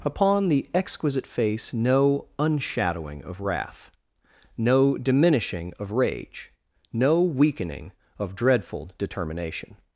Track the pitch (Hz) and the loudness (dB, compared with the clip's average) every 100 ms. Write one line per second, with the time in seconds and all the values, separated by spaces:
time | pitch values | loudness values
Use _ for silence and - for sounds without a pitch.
0 | 143 - 196 202 196 139 - 180 190 - | -6 0 2 2 2 0 0 -2 -2 -4
1 | 151 135 - - 110 110 - 117 120 135 | -2 -2 -4 -2 -2 -2 -4 -2 2 4
2 | 139 139 - - 151 151 - - 95 85 | 4 2 -4 -2 0 0 -2 -2 -2 -2
3 | 76 76 - 92 98 80 - - - _ | -6 -10 -10 -6 -2 -2 -4 -12 -20 _
4 | _ _ _ _ _ - 117 131 139 139 | _ _ _ _ _ -2 2 4 4 2
5 | 123 131 170 135 - 87 87 - 101 110 | 2 4 4 4 0 -6 -8 -8 -4 0
6 | 120 62 - - - _ _ _ _ 113 | 0 -2 -10 -16 -20 _ _ _ _ 0
7 | 131 165 180 131 151 143 87 69 80 _ | 2 4 2 4 2 2 -6 -6 -12 _
8 | _ - 98 95 123 123 - 78 87 - | _ -8 -6 0 2 2 0 -8 -10 -8
9 | 98 - 80 82 82 - - 101 _ | -6 -4 -4 -4 -6 -8 -14 -20 _